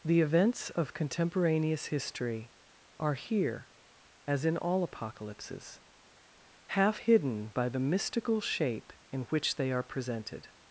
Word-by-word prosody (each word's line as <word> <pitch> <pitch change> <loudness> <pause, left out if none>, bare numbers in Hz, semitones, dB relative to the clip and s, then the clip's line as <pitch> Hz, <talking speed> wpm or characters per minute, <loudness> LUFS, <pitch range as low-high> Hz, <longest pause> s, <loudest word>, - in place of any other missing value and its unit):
The 170 +1 +5
events 170 +9 +3
of 165 -6 -2
contemporaneous 160 0 +1
history 120 -5 -3 0.5
are 150 -2 +1
here, 195 +8 -1 0.6
as 145 +1 +1
in 160 +1 +3
all 180 +2 +1
Apocalypses, 110 -7 -10 0.9
half 200 +2 +3
hidden 135 - +4
by 125 +3 -1
the 130 - -3
mystical 210 - +1
shape 125 - -1 0.2
in 135 -1 -4
which 155 +4 +1
they 130 -3 -1
are 125 0 +1
presented. 120 -5 -6
155 Hz, 125 wpm, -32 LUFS, 125-175 Hz, 0.9 s, The